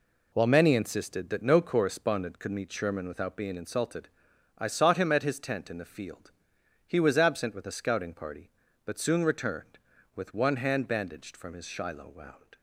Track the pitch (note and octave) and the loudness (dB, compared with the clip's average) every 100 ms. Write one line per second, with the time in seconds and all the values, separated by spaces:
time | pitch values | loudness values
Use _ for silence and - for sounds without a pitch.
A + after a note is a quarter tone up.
0 | _ _ _ A2 A#2 C#3 E3 B2 - G#2+ | _ _ _ 2 6 8 8 4 2 -4
1 | - - F2+ G#2 A#2 E3 E3+ B2 F#2+ - | -4 -8 -4 -4 4 4 4 2 2 0
2 | - G#2 F2 - G#2 G2+ F#2+ - G#2 G2 | -2 -2 -4 -8 -6 -6 -6 -4 -2 -2
3 | F2+ F2 F#2 - G2 F2+ E2 B2 A#2 E2 | -6 -6 -6 -4 -6 -6 -4 -4 -4 -8
4 | - _ _ _ _ _ G#2+ - D#3+ F3 | -14 _ _ _ _ _ -6 4 4 4
5 | F3 D3 C#3+ C3 - G2+ - E2+ E2+ - | 2 2 0 -4 -6 -6 -6 -12 -10 -10
6 | F#2 - - _ _ _ _ _ _ F3 | -10 -12 -20 _ _ _ _ _ _ 4
7 | D#3 C3+ E3 B2 A#2 G2+ G2 - - A2+ | 6 6 4 2 -6 -6 -10 -6 -2 -2
8 | F2 E2 D#2 D#2 - _ _ _ - G#2+ | -2 -10 -12 -12 -16 _ _ _ -10 -4
9 | - E3+ D#3+ D3+ A#2+ D#2+ - - _ _ | 0 2 2 0 -4 -6 -12 -20 _ _
10 | _ - F#2+ G2 C3+ C3 C3+ C3+ A#2+ A2+ | _ -12 -10 -2 0 0 -2 -2 -2 -4
11 | G2 D2+ - - F2 F2 E2 - F2+ D2 | -4 -10 -16 -16 -14 -14 -12 -8 -8 -8
12 | C#2+ D#2+ C#2 - _ - | -14 -18 -18 -20 _ -20